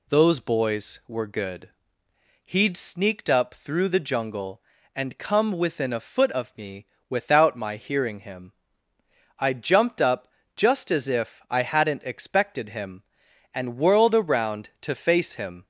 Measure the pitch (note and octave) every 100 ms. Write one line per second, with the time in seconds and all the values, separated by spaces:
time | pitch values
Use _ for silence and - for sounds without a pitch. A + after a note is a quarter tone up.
0 | _ D3 E3 D3 - A2+ A2 G#2+ - -
1 | - A2+ G#2+ G#2+ F#2+ F2+ - _ _ _
2 | _ _ _ _ _ F#3 G#3 F3 - -
3 | G#3 A3 - B2+ B2 - - D#3 F#3+ F3+
4 | C#3+ B2 A2 G2+ F#2+ G2 _ _ _ -
5 | C3+ - - G#3 A3 F3 E3+ - C3 A#2
6 | - - C4+ C3 A#2+ - G2+ G2 _ _
7 | _ B2 - D3 D#3 B2 G#2+ G#2+ - C#3
8 | B2 G#2 G#2 F#2 F#2 _ _ _ _ _
9 | _ _ _ _ C3+ B2+ - F#3+ A#3 -
10 | C3 B2+ _ _ _ - G#3+ C4+ - D#3+
11 | C3 A#2+ A2 - _ B2+ B2 D#3 D#3 C#3
12 | C3 - - G3 G3+ - G#2 A2 G2 F#2
13 | _ _ _ _ _ C3 B2+ A#2+ E3 G#3
14 | A3+ A3 E3+ B2+ A2 G#2+ G#2+ _ - C3+
15 | - E3+ - - G2 F2+